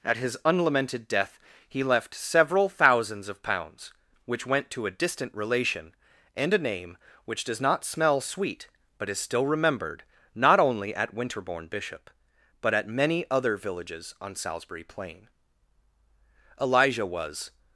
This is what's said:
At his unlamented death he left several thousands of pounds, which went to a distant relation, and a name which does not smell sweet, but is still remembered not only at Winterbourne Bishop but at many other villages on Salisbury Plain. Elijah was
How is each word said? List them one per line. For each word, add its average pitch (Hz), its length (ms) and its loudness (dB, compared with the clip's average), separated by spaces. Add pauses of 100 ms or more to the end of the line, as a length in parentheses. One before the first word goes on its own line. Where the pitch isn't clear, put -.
At 117 140 0
his 123 260 -4
unlamented 143 640 2
death 98 320 0 (280)
he 135 160 -4
left 127 320 2
several 170 540 4
thousands 110 600 2
of 98 140 -12
pounds, 87 500 -6 (320)
which 120 220 -6
went 135 240 0
to 117 140 -6
a 92 120 -4
distant 160 360 -4
relation, 107 600 -2 (420)
and 156 180 0
a 185 120 0
name 90 320 -6 (280)
which - 180 -6
does 110 180 -4
not 139 240 2
smell 151 360 2
sweet, - 460 -6 (300)
but 101 120 -4
is 98 100 -4
still 123 260 0
remembered 143 580 0 (300)
not 143 260 6
only 110 360 2
at 104 180 -2
Winterbourne 92 540 -6
Bishop 98 420 -10 (520)
but 110 140 2
at 104 120 2
many 151 440 0
other 127 260 2
villages 87 640 -8
on 95 140 -10
Salisbury 85 480 -8
Plain. 95 460 -14 (1300)
Elijah 127 480 2
was 82 440 -8 (240)